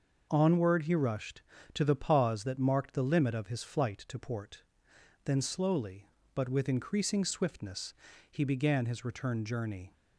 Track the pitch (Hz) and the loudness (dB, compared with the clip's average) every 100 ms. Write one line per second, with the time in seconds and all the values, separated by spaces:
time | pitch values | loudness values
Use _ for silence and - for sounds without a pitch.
0 | _ _ _ 151 160 170 170 170 151 170 | _ _ _ 4 6 6 4 2 2 2
1 | 127 107 - - _ - - - 143 147 | 2 -2 -10 -18 _ -20 -16 0 2 2
2 | - 147 117 110 113 131 131 135 - - | 4 4 4 0 -4 0 2 2 0 -2
3 | 131 170 127 113 98 117 - - 120 98 | 2 4 2 0 -6 -10 -4 -2 -2 -2
4 | - 117 - 113 101 - _ _ _ - | -12 -12 -8 -8 -8 -20 _ _ _ -20
5 | - _ - 135 131 - 190 180 104 95 | -20 _ -2 0 0 -2 0 0 -4 -12
6 | - _ _ - 127 135 131 127 - 208 | -20 _ _ -6 -2 0 0 -2 0 -2
7 | 190 202 185 - 170 - 98 92 - - | 0 0 -2 -2 -4 -4 -12 -10 -12 -16
8 | - - _ - 139 135 147 139 117 117 | -20 -20 _ -4 -2 0 0 0 -2 -4
9 | 123 - 131 113 107 120 113 95 95 _ | -8 -6 -4 -4 -4 -4 -4 -6 -12 _
10 | _ | _